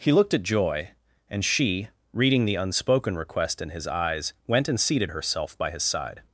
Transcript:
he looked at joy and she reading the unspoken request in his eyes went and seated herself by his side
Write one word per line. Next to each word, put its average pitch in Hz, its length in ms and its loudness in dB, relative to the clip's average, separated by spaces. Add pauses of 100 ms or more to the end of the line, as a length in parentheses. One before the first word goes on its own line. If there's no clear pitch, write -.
he 147 100 4
looked 202 220 6
at 131 80 2
joy 90 520 0 (360)
and 101 160 -2
she 101 440 0 (220)
reading 127 340 4
the 104 100 2
unspoken 95 600 0
request 82 460 -4
in 82 80 -6
his 78 160 -8
eyes 80 480 -4 (140)
went 123 200 2
and 131 120 0
seated 107 320 0
herself 80 480 -4
by 80 140 -2
his 78 120 -6
side - 380 -4 (120)